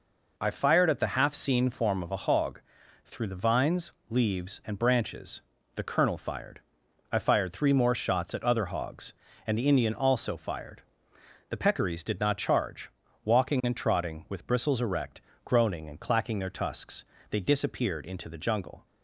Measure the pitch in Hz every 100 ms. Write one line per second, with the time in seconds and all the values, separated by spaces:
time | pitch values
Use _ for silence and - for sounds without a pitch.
0 | _ _ _ _ 104 - 139 170 175 135
1 | 107 131 143 - - 123 123 - 110 95
2 | 87 95 - 123 71 - _ _ - _
3 | - - 107 92 113 120 143 180 - _
4 | _ 117 113 92 90 - - 101 120 123
5 | 107 - - - _ _ _ - - -
6 | 131 85 - 65 52 52 _ _ _ _
7 | _ 110 - 113 92 - 143 139 123 123
8 | - 92 85 104 123 117 92 87 60 -
9 | - - _ - - 110 139 139 113 -
10 | 135 127 - 85 - 69 57 - _ _
11 | _ _ - - _ 101 196 - 95 85
12 | - 98 104 101 - 135 62 50 - _
13 | _ _ - 120 127 135 123 120 120 92
14 | 82 78 - 95 - 123 - 120 117 85
15 | 69 - _ _ - 120 113 85 78 76
16 | - 113 - 107 95 - 87 - - -
17 | - - - 107 95 143 139 - 113 80
18 | - 92 85 80 113 107 90 - _ _